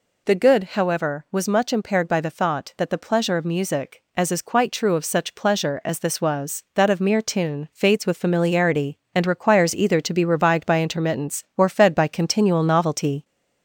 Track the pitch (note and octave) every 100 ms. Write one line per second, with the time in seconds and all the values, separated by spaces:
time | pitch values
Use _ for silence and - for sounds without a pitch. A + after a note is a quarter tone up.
0 | _ _ - F#3+ B3+ B3 F#3 G#3+ F3+ E3+
1 | D#3 C#3+ _ F#3+ F#3+ G#3 B3 A#3 - F#3+
2 | E3+ E3 D#3+ - F3+ C#3+ - - E3+ F3
3 | - A3+ A3+ F3 E3 E3+ F#3+ C#3+ C3+ -
4 | _ - F3+ F3 - A#3+ B3 - G#3+ E3
5 | - F3+ - - G#3 G3+ D#3+ C#3 - E3
6 | E3+ - D#3+ C#3+ C#3+ - _ - G3+ F#3
7 | F#3+ A3 A3 G3+ E3 C#3+ D3+ _ G3 G#3+
8 | - E3+ F3+ F3 E3+ F3 F3 D3+ C#3+ -
9 | _ F#3 F3+ F3+ - G#3 E3+ - G3+ E3
10 | - F3 E3+ E3 E3+ E3 - E3 D#3+ D#3+
11 | D#3+ D#3 D3 - _ - F#3 - G3+ E3
12 | D#3 - E3 - G#3 E3+ D#3+ D#3+ E3 D3
13 | D3+ C#3+ _ _ _ _